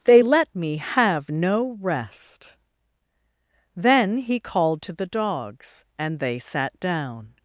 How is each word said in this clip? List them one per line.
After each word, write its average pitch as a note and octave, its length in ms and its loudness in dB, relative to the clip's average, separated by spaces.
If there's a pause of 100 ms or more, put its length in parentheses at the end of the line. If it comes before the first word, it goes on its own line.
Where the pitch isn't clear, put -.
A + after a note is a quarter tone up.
They A#3+ 180 10
let C#4 360 2
me D#3+ 220 -4
have D#3+ 540 0
no G3+ 500 -2
rest." - 720 -8 (1200)
Then A#3 420 4
he B3 220 -2
called D#3+ 420 0
to F3 120 -10
the F#3+ 120 -6
dogs, E3+ 800 -6 (140)
and D#3 220 -4
they B2 200 -2
sat - 400 -4
down. B2+ 540 -6 (100)